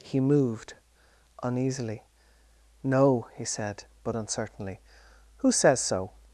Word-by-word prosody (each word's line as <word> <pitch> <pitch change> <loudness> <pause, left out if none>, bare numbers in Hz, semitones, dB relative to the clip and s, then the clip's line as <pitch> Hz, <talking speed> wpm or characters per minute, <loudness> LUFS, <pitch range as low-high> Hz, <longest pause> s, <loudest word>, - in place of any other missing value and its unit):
He 135 - -2
moved, 130 -5 +2 0.7
uneasily. 125 -3 -3 0.8
"No," 135 -3 +4
he 115 - -10
said, 105 -2 -5 0.2
but 115 - -4
uncertainly. 105 -3 -6 0.6
"Who 265 -2 +4
says 140 - +6
so?" 95 0 -1
120 Hz, 105 wpm, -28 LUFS, 110-135 Hz, 0.8 s, says